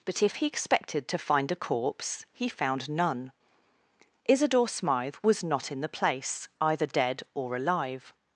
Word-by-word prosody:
But 185 +2 -1
if 205 - +4
he 305 - +1
expected 150 - 0
to 175 - -1
find 145 -3 +2
a - - +1
corpse 440 - -3
he 245 -1 -2
found 135 - -2
none. 150 -5 -1 0.9
Isidore 260 -3 +5
Smythe 140 - -1
was 215 -2 +4
not 150 -3 -1
in 135 -1 -5
the 155 - -3
place, 130 -4 -1
either 155 0 +2
dead 125 -3 0
or 125 -3 -4
alive. 130 -2 -2
155 Hz, 160 wpm, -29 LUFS, 130-185 Hz, 0.9 s, Isidore